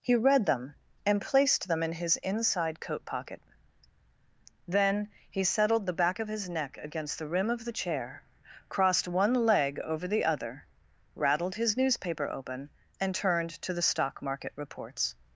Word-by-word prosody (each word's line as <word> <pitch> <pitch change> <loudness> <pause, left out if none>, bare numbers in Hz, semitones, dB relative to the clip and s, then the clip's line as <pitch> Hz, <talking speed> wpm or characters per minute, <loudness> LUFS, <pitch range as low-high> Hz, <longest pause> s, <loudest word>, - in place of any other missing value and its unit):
He 245 - +4
read 260 -2 +5
them 130 0 0 0.3
and 205 0 +3
placed 275 -4 +4
them 165 -2 0
in 165 0 -1
his 170 0 +2
inside 190 -6 0
coat - - -6
pocket. - - -7 1.3
Then 200 +2 +2 0.2
he 195 - -1
settled 210 +3 +3
the 180 - -1
back 175 +2 +2
of 225 -1 -3
his 215 -3 -4
neck 155 -6 -4
against 150 0 -5
the 155 - -5
rim 185 +8 +1
of 235 -1 -3
the 235 - -3
chair, 230 - -4 0.4
crossed 185 -2 +3
one 195 +7 +3
leg 210 - +3
over 160 +3 -4
the 210 +3 +1
other, 145 -4 -2 0.5
rattled 170 +6 +1
his 225 0 +1
newspaper 185 - +1
open, 135 +2 -7 0.3
and 195 -1 0
turned 170 -3 +1
to 180 - -3
the 175 - -3
stock 135 -2 +1
market 135 0 -5
reports. 145 -1 -4
185 Hz, 165 wpm, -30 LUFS, 160-215 Hz, 1.3 s, read